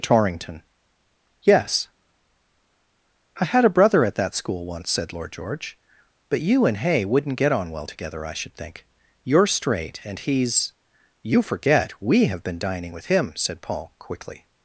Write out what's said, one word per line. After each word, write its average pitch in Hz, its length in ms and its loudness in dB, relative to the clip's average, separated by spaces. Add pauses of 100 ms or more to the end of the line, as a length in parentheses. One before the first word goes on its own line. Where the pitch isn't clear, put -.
"Torrington. 92 600 0 (800)
Yes. 175 440 2 (1500)
I 180 60 0
had 247 200 4
a 220 40 8
brother 185 340 6
at 101 120 0
that 92 200 -2
school 87 300 -6
once," 85 240 -8
said - 240 -4
Lord 82 180 -8
George, 101 460 -10 (520)
"but 131 120 0
you 233 240 2
and 110 120 2
Hay 127 280 0
wouldn't 135 340 0
get 143 140 2
on 92 180 -2
well 76 160 -8
together, 80 400 -10
I 78 80 -8
should - 220 -10
think. - 320 -14 (360)
You're 170 240 4
straight, 87 580 -4
and 98 160 -8
he's" 127 520 0 (500)
"You 208 200 2
forget, 113 580 2
we 175 260 4
have 92 180 -4
been 87 140 -4
dining 87 360 -6
with 85 140 -12
him," 165 300 0
said - 260 -6
Paul, - 360 -8
quickly. - 500 -12 (160)